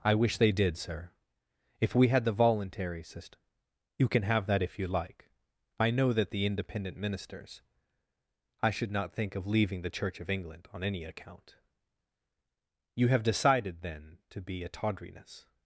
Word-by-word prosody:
"I 105 Hz, 0 st, +5 dB
wish 110 Hz, 0 st, +2 dB
they 110 Hz, -2 st, +6 dB
did, 95 Hz, -5 st, +1 dB
sir. 85 Hz, 0 st, -8 dB, 0.7 s
If -, -, 0 dB
we 125 Hz, +1 st, +7 dB
had 125 Hz, -1 st, +3 dB
the 115 Hz, -, +3 dB
voluntary 100 Hz, -6 st, +1 dB
system" -, -, -16 dB, 0.6 s
"You 130 Hz, -, +4 dB
can 125 Hz, -2 st, +2 dB
have 110 Hz, -1 st, +1 dB
that 100 Hz, -2 st, +2 dB
if 90 Hz, +4 st, -6 dB
you 95 Hz, -, -2 dB
like. 90 Hz, -2 st, -5 dB, 0.5 s
I 115 Hz, +1 st, +3 dB
know 130 Hz, +1 st, +3 dB
that 110 Hz, -5 st, 0 dB
the 100 Hz, -1 st, -1 dB
Independent 100 Hz, -1 st, -4 dB
ministers" 100 Hz, -1 st, -8 dB, 1.0 s
"I 110 Hz, -, +5 dB
should 100 Hz, 0 st, -4 dB
not 100 Hz, -2 st, -3 dB
think 105 Hz, -4 st, -4 dB
of 95 Hz, -2 st, -5 dB
leaving 100 Hz, -3 st, +1 dB
the 90 Hz, -, -6 dB
Church -, -, -4 dB
of -, -, -12 dB
England 85 Hz, -2 st, -5 dB
on -, -, -11 dB
any 95 Hz, -3 st, -3 dB
account." 80 Hz, -, -16 dB, 1.4 s
"You 125 Hz, 0 st, +4 dB
have 130 Hz, -2 st, +4 dB
decided, 110 Hz, -5 st, +2 dB
then, 80 Hz, -1 st, -11 dB
to 100 Hz, -, -10 dB
be 90 Hz, -1 st, -8 dB
a 85 Hz, -, -8 dB
tawdriness?" 105 Hz, -4 st, -8 dB
100 Hz, 175 wpm, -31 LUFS, 90-110 Hz, 1.4 s, we